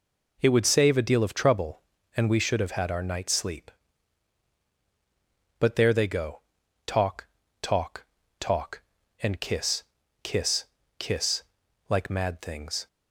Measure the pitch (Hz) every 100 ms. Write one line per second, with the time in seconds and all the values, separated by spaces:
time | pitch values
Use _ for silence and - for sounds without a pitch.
0 | _ _ _ _ 135 123 - - 143 131
1 | 117 123 107 - 139 107 80 - _ _
2 | _ - 113 113 - 117 95 - 87 87
3 | 90 90 95 - 95 78 - _ _ _
4 | _ _ _ _ _ _ _ _ _ _
5 | _ _ _ _ _ _ 117 - 117 113
6 | 104 92 78 - _ _ _ _ - 110
7 | 98 - - _ _ _ - 95 82 -
8 | _ _ _ _ - 85 - - _ _
9 | _ _ 107 92 - 82 - - _ _
10 | _ _ - 101 - - - _ _ _
11 | - 85 - - _ _ _ _ _ 98
12 | - 95 92 87 - 76 76 - - _
13 | _